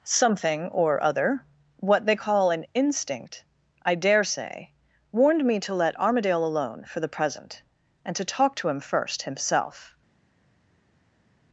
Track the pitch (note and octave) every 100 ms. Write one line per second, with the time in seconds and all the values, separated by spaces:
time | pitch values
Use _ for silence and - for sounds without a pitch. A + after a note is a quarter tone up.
0 | - - A#3+ G3 E3 D#3 F3 F#3+ D#3+ C#3+
1 | D#3 D3 E3+ C4+ _ _ _ _ F#3+ G3+
2 | G3+ G#3+ G#3+ G#3 F#3 E3 - A#3 C#4+ C#4
3 | - A#2+ - - _ _ _ _ - F3
4 | F#3+ G#3+ G3 - A#2 - - _ _ _
5 | _ G#3+ C#4+ D#4+ B3+ G#3+ F#3 F#3+ E3 -
6 | G3+ B3 G3+ E3+ D#3+ D#3 B2+ F#2 - E3+
7 | D#3 - D3+ - - - _ _ _ _
8 | - F3+ F#3 - C4+ C4+ E3+ C#3 - D#3+
9 | - - - C3+ - D3+ - - - _
10 | _ _ _ _ _ _ _ _ _ _
11 | _ _ _ _ _